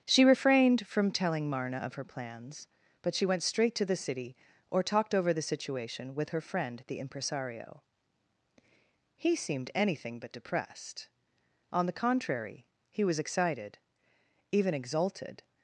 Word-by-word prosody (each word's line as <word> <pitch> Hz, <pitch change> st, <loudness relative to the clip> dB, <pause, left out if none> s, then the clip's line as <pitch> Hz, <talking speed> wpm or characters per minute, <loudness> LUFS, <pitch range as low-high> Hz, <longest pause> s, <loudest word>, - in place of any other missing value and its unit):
She 260 Hz, -, +8 dB
refrained 260 Hz, -4 st, +7 dB
from 200 Hz, +1 st, +2 dB
telling 160 Hz, -5 st, 0 dB
Marna 130 Hz, -2 st, -3 dB
of 130 Hz, 0 st, -6 dB
her 135 Hz, -, -7 dB
plans, 120 Hz, +2 st, -12 dB, 0.3 s
but 175 Hz, -, -1 dB
she 175 Hz, +3 st, +2 dB
went 185 Hz, -3 st, +1 dB
straight 230 Hz, +5 st, +2 dB
to 210 Hz, -, +1 dB
the 190 Hz, -1 st, +1 dB
city 130 Hz, -6 st, -6 dB, 0.4 s
or 185 Hz, 0 st, +3 dB
talked 215 Hz, +3 st, +1 dB
over 180 Hz, -3 st, +4 dB
the 160 Hz, -, -3 dB
situation 135 Hz, -4 st, -5 dB
with 150 Hz, +1 st, -3 dB
her 165 Hz, -2 st, -3 dB
friend 155 Hz, -9 st, -5 dB
the -, -, -7 dB
impresario. 135 Hz, -2 st, -6 dB, 1.4 s
He 335 Hz, +1 st, +2 dB
seemed 135 Hz, -, -4 dB
anything 165 Hz, -, 0 dB
but -, -, -13 dB
depressed. -, -, -7 dB, 0.6 s
On 180 Hz, +1 st, +2 dB
the 180 Hz, -, -1 dB
contrary, 245 Hz, +8 st, -2 dB, 0.2 s
he 210 Hz, -, -2 dB
was 170 Hz, -5 st, +1 dB
excited 155 Hz, -, -2 dB, 0.7 s
even 200 Hz, -1 st, +3 dB
exalted. 155 Hz, +8 st, -3 dB
165 Hz, 145 wpm, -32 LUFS, 130-200 Hz, 1.4 s, She